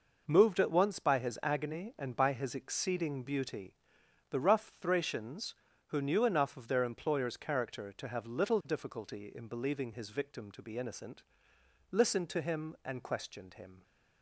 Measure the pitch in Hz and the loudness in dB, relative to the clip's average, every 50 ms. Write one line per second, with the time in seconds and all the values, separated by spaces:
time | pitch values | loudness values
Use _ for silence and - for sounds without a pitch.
0 | _ _ _ _ _ - 147 180 220 220 180 - 185 151 160 170 196 208 196 - | _ _ _ _ _ 6 10 10 10 10 8 2 2 4 6 4 4 4 0 0
1 | _ 151 139 123 120 123 - - - 143 147 143 151 147 156 165 190 226 - - | _ 4 4 4 2 -2 -4 -2 0 0 0 0 -2 -4 -4 -6 -8 -10 -8 -6
2 | 143 131 117 - 131 135 135 113 135 123 - 135 - - - - - 190 185 170 | -6 -4 2 2 2 2 2 0 -4 -4 -4 -8 -8 -6 -6 -4 -2 -2 0 0
3 | 170 151 143 131 120 131 143 139 131 - - 107 95 - _ _ _ _ _ _ | -2 -2 -4 -6 -4 -2 -2 -2 -2 -4 -6 -10 -10 -12 _ _ _ _ _ _
4 | _ _ _ _ _ _ - 135 135 180 214 208 - - - _ - 170 185 175 | _ _ _ _ _ _ -4 2 6 6 6 6 4 -10 -18 _ 0 0 2 2
5 | 156 - - 117 107 117 147 202 - - - _ _ _ _ _ _ _ - 147 | 0 -2 -4 -4 -6 -6 -8 -8 -10 -10 -10 _ _ _ _ _ _ _ -4 -2
6 | 139 139 156 202 247 233 185 151 143 - - 135 117 117 135 127 123 120 117 - | 0 2 2 4 4 4 4 4 2 2 0 -14 -4 0 2 2 2 2 -2 -4
7 | - 160 151 139 127 120 - - - - 147 131 120 - - - 104 101 98 - | 0 0 0 2 0 -2 -4 -6 -6 -2 0 0 -2 -2 -6 -10 -10 -10 -10 -10
8 | - 113 120 120 107 113 117 135 196 202 233 208 - 135 160 - - - - 117 | -8 -4 -4 -4 -4 -4 0 0 2 2 2 0 2 -2 -4 -4 -4 -8 -8 -8
9 | 104 - - 104 104 - - - 117 107 120 120 120 139 147 135 135 117 104 123 | -8 -8 -10 -10 -10 -10 -12 -12 -10 -8 -6 -2 -2 -2 0 -2 -4 -6 -6 -10
10 | 110 95 - 143 139 - - 131 110 101 - - 98 110 107 120 127 117 98 - | -10 -6 -4 -6 -6 -6 -8 -12 -12 -10 -14 -14 -12 -8 -6 -4 -4 -6 -6 -8
11 | 110 107 - - _ _ _ _ _ _ _ _ _ _ _ _ _ _ - 196 | -12 -12 -14 -16 _ _ _ _ _ _ _ _ _ _ _ _ _ _ 4 4
12 | 240 - - 190 175 - - 175 131 165 165 156 156 156 - - _ - 131 123 | 4 4 4 0 -2 0 -2 -2 0 0 -2 -2 -4 -8 -10 -10 _ -8 -8 -8
13 | - - 123 107 - - - 104 92 92 - - 101 92 92 92 92 _ _ _ | -4 -4 -4 -4 -4 -10 -12 -14 -14 -14 -16 -16 -16 -16 -16 -20 -20 _ _ _
14 | _ _ _ _ | _ _ _ _